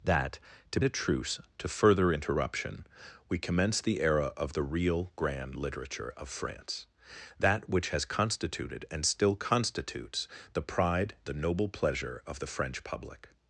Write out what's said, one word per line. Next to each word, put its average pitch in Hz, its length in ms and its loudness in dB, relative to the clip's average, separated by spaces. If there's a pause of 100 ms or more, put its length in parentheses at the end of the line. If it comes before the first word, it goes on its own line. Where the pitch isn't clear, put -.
that, 69 360 2 (320)
to - 120 0
a 135 60 4
truce - 500 0 (180)
to - 100 -6
further 95 440 6
interruption, - 720 -2 (440)
we 92 80 2
commence 92 420 2
the 101 220 0
era 76 340 4
of 71 180 -4
the 78 80 0
real 85 540 0
grand 69 400 -4
literature 67 640 -6
of 71 100 -12
France, - 580 -8 (540)
that 101 300 4
which 90 200 2
has 73 160 0
constituted - 840 -2
and 78 140 -2
still 101 300 4
constitutes - 920 -2 (260)
the 82 80 0
pride 90 540 0 (100)
the 71 80 -6
noble 87 340 0
pleasure 69 580 -2
of - 140 -10
the - 60 -4
French - 380 -6
public. - 460 -10 (200)